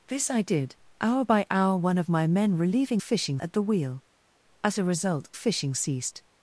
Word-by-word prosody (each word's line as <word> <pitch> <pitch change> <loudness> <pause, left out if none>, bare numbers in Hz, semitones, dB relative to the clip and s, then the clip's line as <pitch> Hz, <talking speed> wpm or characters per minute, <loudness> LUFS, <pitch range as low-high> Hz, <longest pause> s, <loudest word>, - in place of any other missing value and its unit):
This 275 +2 -1
I 240 -5 +1
did, 155 - -2 0.2
hour 245 +5 +2
by 220 -4 +3
hour 190 0 +3
one 180 0 +1
of 180 -1 -1
my 160 -1 +2
men 195 +2 +3
relieving 225 +6 +1
fishing 165 - -1
at 170 +2 -7
the 210 - +1
wheel. 145 -12 -2 0.6
As 210 0 +1
a 195 - +1
result 175 -4 -1
fishing 155 - -1
ceased. 130 -1 -3
185 Hz, 185 wpm, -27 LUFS, 160-215 Hz, 0.6 s, by